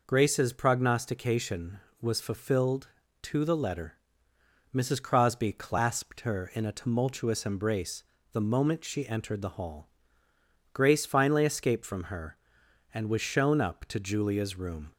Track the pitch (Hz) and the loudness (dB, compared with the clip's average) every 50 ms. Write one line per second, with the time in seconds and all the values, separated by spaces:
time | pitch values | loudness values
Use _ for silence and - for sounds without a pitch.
0 | _ - 131 131 143 147 - - 135 120 - - - 135 127 127 127 123 120 117 | _ 2 4 4 6 6 4 2 2 0 0 0 2 2 4 4 4 2 2 2
1 | - - 120 - - 123 117 120 - - 104 85 85 87 98 101 _ _ _ _ | 0 -6 -8 -4 0 0 0 0 0 -4 -6 -6 -6 -10 -12 -16 _ _ _ _
2 | - 117 110 - - - 110 - - - 135 127 127 131 131 135 - - _ _ | -4 -2 -2 -2 -4 -6 -8 -8 -2 0 2 2 2 2 0 -4 -6 -14 _ _
3 | _ _ _ _ - - - 147 151 160 170 156 135 95 87 82 82 80 _ _ | _ _ _ _ -10 -4 -2 0 2 2 2 0 0 -2 -2 -4 -8 -12 _ _
4 | _ _ _ _ _ _ _ _ _ _ _ _ _ _ - 131 123 - 139 123 | _ _ _ _ _ _ _ _ _ _ _ _ _ _ -2 -2 0 0 -2 -4
5 | - - - 127 120 120 113 - 113 104 - - - - - - 117 117 - - | -2 2 4 4 4 4 2 0 -4 -4 -4 -6 -8 -4 0 0 0 0 -2 -4
6 | - _ - - - 120 104 95 90 - - 113 110 107 104 - - 123 117 120 | -10 _ -18 -8 -4 -4 -4 -4 -6 -6 -6 -4 -4 -4 -6 -4 -4 -2 0 0
7 | 123 131 127 - - 117 110 - - 107 101 92 101 110 110 98 85 - - - | 0 -2 -4 -4 -2 -2 -2 -2 -4 -6 -4 -2 -2 -2 0 -2 -4 -6 -10 -14
8 | _ _ _ _ _ _ _ 117 104 104 120 131 139 151 165 160 - - - 143 | _ _ _ _ _ _ _ -2 0 2 2 2 2 2 0 -2 -6 -8 -8 -8
9 | 135 117 113 113 - - 110 101 98 92 - - 90 82 78 76 78 _ _ _ | -6 -4 -6 -6 -4 -6 -6 -6 -6 -8 -6 -6 -8 -8 -10 -14 -18 _ _ _
10 | _ _ _ _ _ _ _ _ _ _ _ _ _ _ _ - 135 139 151 147 | _ _ _ _ _ _ _ _ _ _ _ _ _ _ _ 4 6 6 6 4
11 | - - - 135 135 143 151 151 151 147 - - - 135 117 110 - - 101 92 | 2 2 4 4 4 6 4 4 4 2 0 0 0 0 0 0 -2 -8 -8 -8
12 | 87 - 101 87 80 78 - _ _ _ _ _ _ _ _ _ _ _ - 113 | -6 -8 -8 -8 -10 -12 -14 _ _ _ _ _ _ _ _ _ _ _ -8 -6
13 | 110 107 110 110 - - - 143 135 143 151 151 113 87 78 _ - _ - 110 | -2 0 0 -2 -2 0 2 2 4 4 4 4 2 0 -2 _ -14 _ -8 -6
14 | 95 95 104 107 104 104 101 101 101 98 92 92 92 87 82 78 76 73 _ | -4 -2 0 0 0 2 0 0 -2 -2 -4 -6 -6 -6 -6 -8 -10 -12 _